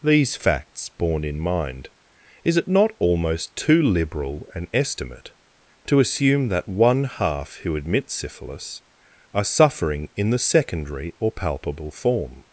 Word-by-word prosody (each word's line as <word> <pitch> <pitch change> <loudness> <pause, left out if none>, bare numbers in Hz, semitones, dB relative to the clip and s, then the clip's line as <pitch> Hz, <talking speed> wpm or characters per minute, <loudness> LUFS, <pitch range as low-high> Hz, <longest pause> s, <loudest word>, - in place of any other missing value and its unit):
These 150 -3 +4
facts - - -2
borne 80 -3 -2
in 75 0 -5
mind, 80 -6 -4 0.5
is 170 0 +2
it 170 - +2
not 200 +4 +4
almost 85 -2 0
too 155 +2 +4
liberal 75 - -1
an 85 +1 -7
estimate 60 -1 -3 0.5
to 140 - +4
assume 135 0 +3
that 90 -5 -2
one 120 +7 +4
half 75 - -3
who 80 - -4
admit 75 +3 -2
syphilis - - -8 0.5
are 100 - +1
suffering 80 - +3
in 100 +2 0
the 125 - +2
secondary 85 - 0
or 110 -1 0
palpable 75 -5 -6
form? 75 - -2
85 Hz, 140 wpm, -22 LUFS, -, 0.5 s, These